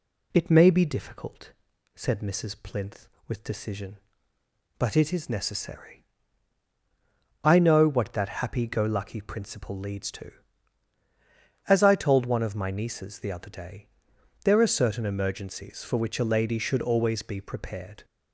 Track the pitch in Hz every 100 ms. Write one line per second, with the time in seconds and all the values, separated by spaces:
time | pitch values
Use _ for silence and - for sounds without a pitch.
0 | _ _ _ 175 - 160 180 175 160 98
1 | - - - _ - _ _ _ _ -
2 | - 107 104 - 107 - - 104 98 -
3 | _ _ - 104 - 104 - 101 98 101
4 | _ _ _ _ _ _ _ _ 117 156
5 | 156 175 - 107 - 104 - - - -
6 | _ _ _ _ _ _ _ _ _ _
7 | _ _ _ _ 151 180 170 156 156 131
8 | 104 - 98 - 120 127 117 113 110 104
9 | 98 107 - - 98 - - 98 101 101
10 | - - - _ _ _ _ _ _ _
11 | _ _ _ _ _ _ - 196 202 196
12 | 151 135 123 120 113 101 95 98 117 -
13 | 98 - 104 87 - 87 87 98 _ _
14 | _ _ _ _ - 214 226 - 120 113
15 | 107 98 98 95 98 - 98 - - 120
16 | 113 - 113 110 113 113 - 127 123 117
17 | 113 110 - 101 - 113 - 95 92 101
18 | - _ _